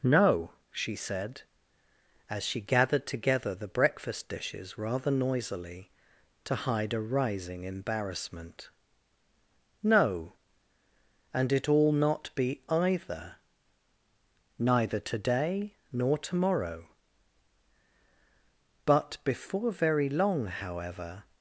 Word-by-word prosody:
"No," 140 - +6 0.2
she - - -3
said, - - -5 0.9
as 105 -2 -4
she 120 - -1
gathered 130 +5 +4
together 130 -2 0
the 105 +3 -8
breakfast - - +1
dishes 95 0 -7
rather 130 +6 -1
noisily 105 -9 -2 0.5
to - - 0
hide 110 0 -1
a 115 - 0
rising 100 -7 -2
embarrassment, 95 -3 -6 1.1
"no, 110 - +4 1.0
and 130 +1 +1
it 135 0 +2
all 150 +1 +6
not 150 +1 +1
be 130 0 -1
either, 175 +2 0 1.2
neither 120 -3 +2
today 150 - -1 0.2
nor 125 +4 +2
tomorrow, 150 - -1 2.0
but 145 0 +4
before 195 - -1
very 155 -6 +2
long, 160 - +2
however. 90 0 -7
125 Hz, 90 wpm, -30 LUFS, 95-150 Hz, 2.0 s, No